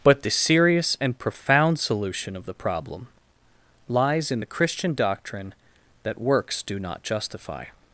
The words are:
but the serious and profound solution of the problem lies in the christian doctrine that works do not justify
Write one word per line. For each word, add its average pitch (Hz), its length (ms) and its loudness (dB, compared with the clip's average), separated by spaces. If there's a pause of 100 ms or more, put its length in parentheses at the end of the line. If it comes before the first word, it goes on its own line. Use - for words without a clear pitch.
but 143 200 6
the 107 80 -2
serious 170 680 2
and 127 200 -2
profound 156 600 2
solution 101 560 -4
of 92 100 -10
the 92 80 -10
problem 90 540 -6 (800)
lies 139 440 2
in 117 100 -2
the 107 60 -6
christian - 480 -2
doctrine 98 580 -2 (520)
that - 160 -6
works 123 420 0
do 98 160 -6
not 92 240 -8
justify - 640 -8 (300)